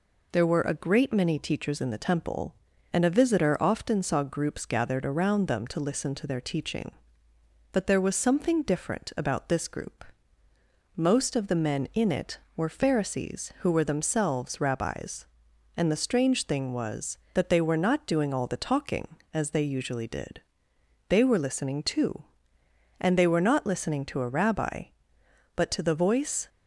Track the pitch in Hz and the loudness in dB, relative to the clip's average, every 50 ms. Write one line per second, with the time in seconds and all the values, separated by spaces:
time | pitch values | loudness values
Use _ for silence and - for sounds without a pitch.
0 | _ _ _ _ _ _ - 175 170 165 170 165 - - 160 151 - 160 196 233 | _ _ _ _ _ _ 2 2 4 4 4 2 2 0 -4 -4 0 2 4 4
1 | 277 - - 208 180 170 156 143 - - 156 139 - - 147 - 131 127 110 107 | 4 4 2 2 2 2 0 -2 -2 -2 -4 -2 -2 -6 -4 -4 -4 -4 -4 -4
2 | - - 180 165 - - - - - - - _ _ _ _ _ _ _ - 175 | 0 0 0 0 0 -4 -6 -6 -6 -8 -10 _ _ _ _ _ _ _ 2 2
3 | 170 175 170 220 269 247 220 170 160 147 147 - - 175 220 - - - 226 196 | 2 4 6 4 4 6 4 2 4 2 2 2 2 0 0 0 -2 -2 0 0
4 | 180 - 170 147 143 139 - 147 147 147 - - - _ 127 110 117 139 131 131 | 0 0 0 0 0 -2 -4 -4 -4 -4 -4 -6 -6 _ 0 0 0 0 -2 -2
5 | 135 139 139 160 185 202 208 208 190 160 127 104 110 123 - - 143 143 139 - | -2 -2 0 0 0 2 2 0 2 0 0 -2 -4 -6 -6 -4 -4 -4 -4 -4
6 | - 143 135 - - 139 131 123 - - - 156 147 - - - - - - - | -4 -4 -6 -6 -6 -6 -6 -6 -6 -4 -4 -4 -4 -4 -8 -8 -8 -10 -14 -18
7 | _ _ _ _ _ _ _ _ _ _ _ _ _ _ - 190 185 - 196 190 | _ _ _ _ _ _ _ _ _ _ _ _ _ _ -2 -2 2 4 2 4
8 | 185 190 185 - - 254 262 294 - - 330 330 277 - 180 - - - - - | 2 0 -2 2 2 2 2 2 2 0 0 0 2 0 0 -2 -2 -8 -8 -8
9 | - - - - 147 143 131 - - - 170 165 - - - - - - _ _ | -8 -8 -8 -4 -2 -2 -2 -2 0 -2 -2 -2 -2 -6 -8 -10 -10 -10 _ _
10 | - - _ _ _ _ _ _ _ _ _ _ _ _ _ _ _ _ _ - | -20 -20 _ _ _ _ _ _ _ _ _ _ _ _ _ _ _ _ _ 0
11 | 165 170 208 262 262 - - 247 202 - 180 165 160 151 143 139 127 - - 214 | 2 4 4 4 2 0 -2 -4 -2 0 0 2 2 2 0 0 -2 -2 0 0
12 | 226 202 143 - - - - - _ _ _ - 160 160 - - 269 269 269 226 | 2 2 2 0 -4 -6 -12 -16 _ _ _ -4 -4 -4 -2 0 2 2 2 2
13 | 190 - - 135 - - - - - - - - - 180 165 160 156 147 147 151 | 0 -2 -6 -8 -8 -8 -10 -12 -12 -14 -14 -2 0 2 2 2 2 2 0 -2
14 | 156 - - 233 208 170 135 127 127 - - - 151 139 131 - - - - 50 | -2 -2 0 0 0 0 0 -2 -4 -6 -6 -2 0 0 0 0 -2 -6 -4 -6
15 | 50 - - - - _ _ _ _ _ _ _ _ _ _ - 170 160 151 151 | -10 -12 -12 -14 -16 _ _ _ _ _ _ _ _ _ _ 0 0 0 0 -2
16 | - - - 240 262 262 254 - - - 151 139 135 127 123 123 117 107 107 - | -2 0 2 2 4 4 2 0 0 -2 -2 -2 -2 -4 -4 -4 -4 -4 -6 -6
17 | - - - _ _ _ _ 185 180 - 180 170 165 160 165 160 170 220 277 302 | -8 -10 -12 _ _ _ _ 0 2 4 4 4 4 4 2 2 2 2 0 0
18 | _ - 170 156 147 143 135 131 127 - 123 - - - - - - - - - | _ 0 0 0 2 2 0 -2 -2 -2 -4 -6 -2 0 0 0 0 -2 -6 -6
19 | - - - _ _ _ - 156 151 147 - 156 151 147 135 131 127 - 127 117 | -6 -10 -16 _ _ _ -4 -4 -4 0 0 -2 -2 0 -2 -4 -4 -4 -6 -6
20 | 113 113 - 69 - - - - _ _ _ _ _ _ _ _ _ _ _ _ | -6 -6 -8 -8 -8 -10 -14 -20 _ _ _ _ _ _ _ _ _ _ _ _
21 | _ _ 180 208 254 262 233 180 139 135 - - 147 135 135 147 - - - 302 | _ _ 4 4 6 4 4 2 0 -2 -4 -4 -4 -4 -4 -2 -4 -2 0 0
22 | 285 - - - - _ _ _ _ _ _ _ _ _ _ _ _ _ _ _ | 0 0 -2 -8 -14 _ _ _ _ _ _ _ _ _ _ _ _ _ _ _
23 | - 185 185 180 180 170 165 170 175 220 285 311 - - 160 - - 165 151 139 | 2 2 4 4 4 4 4 4 4 4 2 2 2 -2 -4 -2 -2 -4 -2 -4
24 | 135 - - 143 123 120 127 151 196 226 208 - - - - - - _ _ _ | -4 -4 -4 -4 -4 -2 0 0 0 0 0 0 -4 -4 -6 -8 -12 _ _ _
25 | _ _ _ _ _ _ _ _ _ _ _ - 170 - - - 160 165 160 156 | _ _ _ _ _ _ _ _ _ _ _ -2 -2 -2 -2 -2 0 0 2 2
26 | 175 190 226 262 294 - - - - - _ _ _ | 2 2 2 0 -2 -4 -6 -8 -8 -10 _ _ _